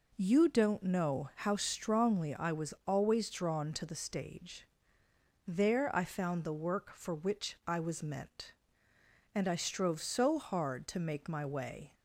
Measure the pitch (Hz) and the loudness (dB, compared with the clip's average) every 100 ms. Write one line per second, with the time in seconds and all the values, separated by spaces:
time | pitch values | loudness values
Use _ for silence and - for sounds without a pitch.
0 | _ - 190 269 330 240 208 208 185 180 | _ -4 4 6 6 6 4 2 0 2
1 | 156 135 139 - 208 202 - - - 220 | 2 -2 -6 -4 -2 0 -2 -4 0 4
2 | 233 196 156 - 170 156 151 - - 196 | 4 4 0 -2 -2 -2 -4 -6 0 2
3 | 208 226 208 - 175 156 151 - 156 160 | 4 2 0 -2 0 0 -2 -4 -8 -8
4 | - 147 - - 175 - - _ _ _ | -6 -6 -6 -12 -14 -18 -20 _ _ _
5 | _ _ _ _ - 170 208 240 285 - | _ _ _ _ -6 4 4 4 2 0
6 | 180 - 180 175 160 156 165 196 - - | -2 -2 -2 -2 -2 -2 0 -2 -4 -10
7 | - 156 185 208 - - - 170 165 165 | -6 -2 -2 -2 -6 -6 -2 0 0 -4
8 | 156 135 - - - _ _ _ _ _ | -6 -6 -10 -14 -18 _ _ _ _ _
9 | _ _ _ 208 190 170 - - 185 160 | _ _ _ -2 0 0 -2 0 0 0
10 | - - 254 311 - 185 143 127 - 185 | -2 2 2 2 -2 -2 -2 -4 -6 -4
11 | 160 147 - 156 147 143 123 - 143 _ | -4 -4 -6 -6 -4 -4 -6 -10 -16 _